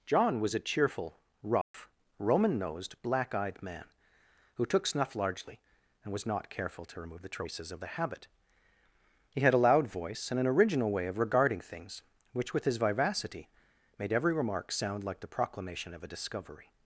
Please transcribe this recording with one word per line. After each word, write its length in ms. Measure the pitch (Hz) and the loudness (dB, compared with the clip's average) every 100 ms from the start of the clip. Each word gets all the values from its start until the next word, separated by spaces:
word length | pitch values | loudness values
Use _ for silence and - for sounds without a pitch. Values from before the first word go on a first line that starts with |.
John 360 | - 156 233 123 | 4 4 4 2
was 120 | 104 | 0
a 60 | - | 0
cheerful, 600 | - - 143 - 82 - _ _ | -2 2 2 0 -8 -10 _ _
rough, 460 | 107 110 - - - _ _ _ | 0 0 0 -12 -20 _ _ _
Roman 400 | 104 156 220 123 | 2 4 4 2
nosed, 420 | 90 80 95 - | -2 -6 -10 -8
black 320 | 120 131 123 | -2 -2 0
eyed 300 | 104 101 - | -2 -2 -6
man, 220 | 95 82 - _ _ _ _ _ _ | -10 -10 -14 _ _ _ _ _ _
who 100 | - | -4
took 200 | 120 190 | 2 2
snuff 300 | - 147 131 | 2 0 -2
largely, 440 | 107 98 92 - 107 _ _ _ _ | 0 -2 -2 -12 -18 _ _ _ _
and 80 | 104 | -6
was 140 | 101 | -6
not 240 | 113 104 - | -2 -4 -4
careful 360 | - 90 - | -6 -6 -6
to 160 | 85 - | -14 -12
remove 200 | 82 82 | -12 -12
the 80 | 90 | -12
traces 420 | - 85 - 82 | -8 -8 -8 -10
of 80 | 87 | -10
the 80 | 90 | -10
habit. 400 | - 165 - - _ _ _ _ _ _ _ _ _ _ | -4 -4 -6 -16 _ _ _ _ _ _ _ _ _ _
He 100 | - | 4
had 120 | 135 | 6
a 140 | 123 120 | 8 8
loud 200 | 143 127 | 6 4
voice, 420 | 92 85 110 - | -4 -6 -8 -4
and 100 | 127 | 0
an 80 | 131 | 2
original 440 | 135 220 147 110 | 4 4 4 2
way 160 | 98 90 | 0 -2
of 100 | 98 | 0
regarding 440 | 110 123 139 95 | 2 4 4 0
things, 420 | - 85 95 - _ _ _ | -8 -14 -12 -16 _ _ _
which, 200 | 123 120 | -6 -2
with 120 | 147 | 0
his 120 | 139 117 | 0 2
vivacity, 720 | 110 104 160 202 - - - _ _ _ _ - | 0 2 0 -2 -6 -10 -14 _ _ _ _ -8
made 140 | 101 | 0
every 220 | 110 160 | 2 2
remark 380 | 160 117 95 - | 2 0 -2 -4
sound 320 | - 101 101 | -4 -2 -2
like 180 | 98 92 | -4 -6
the 60 | 90 | -8
proclamation 680 | - - - 92 85 87 | -2 -2 -2 -8 -8 -10
of 100 | 85 | -12
a 40 | 80 | -12
discovery. 640 | 82 - 104 82 76 - _ | -10 -8 -8 -10 -18 -20 _